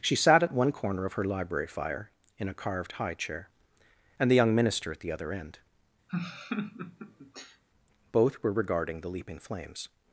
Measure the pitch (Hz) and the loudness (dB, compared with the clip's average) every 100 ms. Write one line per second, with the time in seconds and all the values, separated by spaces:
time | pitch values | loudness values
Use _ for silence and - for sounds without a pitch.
0 | - 139 170 160 170 127 135 - 101 92 | 0 4 8 8 6 2 2 0 -4 -2
1 | 95 - 98 95 87 78 76 - 78 73 | -4 -2 -2 -2 -2 -4 -4 -6 -6 -6
2 | 107 _ _ _ 95 92 107 92 90 - | -8 _ _ _ -8 -4 -4 -4 -6 -6
3 | 104 85 - 80 92 _ _ _ _ _ | -6 -6 -8 -8 -12 _ _ _ _ _
4 | _ _ 127 127 113 110 117 - - 80 | _ _ 6 6 8 6 4 0 -6 -8
5 | 82 78 78 95 78 - _ _ _ _ | -6 -6 -4 -6 -8 -18 _ _ _ _
6 | _ 175 - - - 208 208 - 170 - | _ -8 -8 -12 -8 -6 -6 -12 -16 -14
7 | - _ 139 - - _ _ _ _ _ | -20 _ -20 -20 -20 _ _ _ _ _
8 | _ 117 123 - 113 101 95 87 82 82 | _ 2 2 2 -2 -2 0 -2 -2 -6
9 | 87 90 - 80 - 98 73 - - _ | -6 -8 -10 -14 -8 -8 -8 -12 -16 _
10 | _ | _